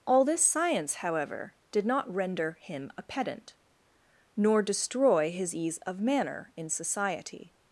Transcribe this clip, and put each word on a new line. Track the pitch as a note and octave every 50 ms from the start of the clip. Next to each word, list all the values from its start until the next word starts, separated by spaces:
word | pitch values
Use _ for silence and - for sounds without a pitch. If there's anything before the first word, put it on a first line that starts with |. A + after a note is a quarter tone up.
| _
All | - B3+ C4 C4+
this | C#4 E4 E4
science, | - - - D4+ E4+ F4 D4+ F#3+ D3+ C#3+ -
however, | - - F3 E3 D#3 D3 - - - - - _ _ _ _
did | - G#3+ G3
not | A3 B3+ C#4 - B3 F3+
render | F#3+ F#3 F#3 F#3 F3 D#3+ D#3+ D#3+ _
him | - - D#3+ C3+ C#3 - -
a | -
pedant, | - - - C#4 A#3 D3 B2+ - _ - _ _ _ _ _ _ _ _ _ _ _ _ _ _ _ _ _
nor | - G#3 G#3+ A3 G#3+
destroy | G3+ G#3 G3 - - - - B3 C4+ C4 G3 D#3+ D3+ D#3+
his | F3 F#3 F#3+ E3+ -
ease | E3 E3 E3 D#3 - -
of | F#3 F#3 F#3+
manner | G#3 B3+ C#4+ C#4 G3 C#3 C#3 - F3+ - _
in | - E3 D#3+
society. | - - E3+ - - G#3+ G3+ G3 F3 - - - - - - F3 _ _ _ _